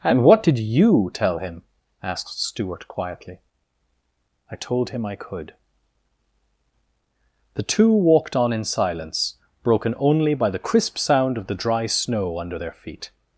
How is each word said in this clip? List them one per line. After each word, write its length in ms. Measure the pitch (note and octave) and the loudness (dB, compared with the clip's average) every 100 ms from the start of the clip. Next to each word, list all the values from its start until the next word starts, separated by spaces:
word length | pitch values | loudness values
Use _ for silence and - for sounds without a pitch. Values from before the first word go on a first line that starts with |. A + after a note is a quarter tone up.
And 200 | E3+ E3 | 2 6
what 180 | B2+ A3 | 8 8
did 160 | F3 B2 | 4 0
you 540 | A2 A#2+ A3+ D3+ F2+ | 0 4 6 4 2
tell 240 | - G2+ E2+ | -2 -2 -2
him?" 240 | F#2 E2 _ _ _ _ | -8 -12 _ _ _ _
asked 380 | F#2+ F2 - - | -8 -8 -10 -10
Stuart 460 | - - F#2+ E2+ - | -10 -6 -6 -8 -10
quietly." 520 | - F2+ F2 - F#2 _ _ _ _ _ _ _ _ _ _ _ | -8 -8 -10 -16 -20 _ _ _ _ _ _ _ _ _ _ _
I 40 | |
told 340 | G#2 - B2 B2 | -16 -4 -4 -2
him 160 | B2 | -6
I 100 | G#2+ | -8
could." 380 | G2+ - F#2 D2+ _ _ _ _ _ _ _ _ _ _ _ _ _ _ _ _ _ _ _ _ | -10 -10 -12 -12 _ _ _ _ _ _ _ _ _ _ _ _ _ _ _ _ _ _ _ _
The 80 | - | -12
two 320 | - - A3+ | -4 2 4
walked 420 | A3 E3+ D#3 - | 6 6 4 2
on 160 | C3 A#2+ | 0 0
in 120 | A2+ | -2
silence, 720 | G#2+ - F#2 E2+ D#2+ - - - _ _ | -4 -2 -2 -2 -8 -6 -8 -10 _ _
broken 320 | A#2+ A2+ A2+ A2+ | 0 2 0 0
only 340 | C#3 D#3 D3+ | 2 2 0
by 160 | C#3+ A2 | 0 -2
the 160 | F#2 | -2
crisp 320 | - A3+ - - | 0 0 0 -6
sound 400 | - C#3 C3 A#2 | 0 2 2 -2
of 80 | |
the 80 | G2 | -6
dry 320 | G2 A#2+ A2+ | -6 -2 -2
snow 540 | A2+ - - A2+ F#2 E2+ | -2 -4 -2 -2 -2 -4
under 180 | E2+ | -6
their 160 | E2+ E2+ | -8 -8
feet. 400 | - - D2+ - _ _ | -10 -16 -14 -18 _ _